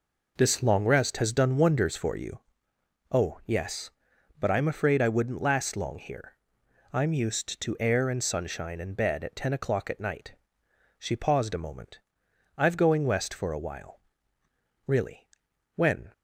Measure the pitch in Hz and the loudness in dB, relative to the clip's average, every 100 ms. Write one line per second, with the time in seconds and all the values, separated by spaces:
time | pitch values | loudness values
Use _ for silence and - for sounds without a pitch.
0 | _ _ _ - 127 - 120 98 107 139 | _ _ _ 2 2 4 4 4 4 4
1 | 120 - 113 123 131 131 165 143 85 - | 2 -2 0 2 2 4 4 4 0 0
2 | - 52 55 - _ _ _ _ _ _ | -4 -4 -8 -12 _ _ _ _ _ _
3 | _ 131 90 - - 92 80 - - _ | _ 2 2 -2 -2 -2 -2 -10 -12 _
4 | _ _ _ _ 101 104 151 - 147 143 | _ _ _ _ 0 2 0 2 2 4
5 | 117 113 120 120 139 135 - 104 78 78 | 4 2 -2 -2 0 0 -2 -6 -6 -8
6 | - 62 - _ _ _ _ _ _ 127 | -14 -14 -16 _ _ _ _ _ _ -2
7 | 151 151 113 - - - - - 113 120 | 0 2 0 -2 -6 -6 -6 -2 2 2
8 | 131 123 - 90 87 - 85 85 90 98 | 2 -2 -2 -2 -4 -6 -6 -6 -6 0
9 | 104 73 - - 131 139 - 101 - - | 0 0 -6 -6 -4 -4 -2 -4 -4 -6
10 | 101 85 - - _ _ _ _ _ _ | -6 -8 -14 -20 _ _ _ _ _ _
11 | - 113 - 143 110 87 80 64 53 - | -6 -2 2 0 0 -6 -8 -12 -16 -20
12 | _ _ _ _ _ - 156 170 170 156 | _ _ _ _ _ 0 0 4 4 4
13 | 139 95 - - 90 76 78 69 - - | 2 0 -2 -6 -4 -4 -6 -10 -16 -20
14 | _ _ _ _ _ _ _ _ - 135 | _ _ _ _ _ _ _ _ 0 0
15 | 73 - _ _ _ _ _ - 165 90 | 0 -10 _ _ _ _ _ 0 2 2
16 | 80 _ | -6 _